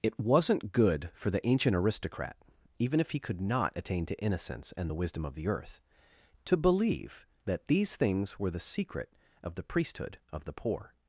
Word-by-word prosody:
It 110 - 0
wasn't 125 - +4
good 90 -8 +3
for 105 - -3
the 100 +1 -1
ancient 125 -4 +4
aristocrat, 105 +5 -1 0.4
even 125 +7 +2
if 165 - 0
he 150 - -2
could 90 - -6
not 120 +6 +1
attain 90 -3 -3
to - - -6
innocence 100 -5 -2
and 90 -3 -5
the 80 - -4
wisdom 85 -2 -3
of 70 - -8
the 80 +6 -6
earth, 105 - -4 0.6
to 180 - +5
believe 185 +5 +1 0.2
that - - -3
these 190 +8 +5
things 100 0 0
were 95 -2 -2
the 90 - -6
secret - - -1 0.3
of 90 -1 -9
the - - -7
priesthood 170 -4 -3 0.2
of - - -8
the - - -9
poor. - - -5
105 Hz, 190 wpm, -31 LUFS, 90-135 Hz, 0.6 s, to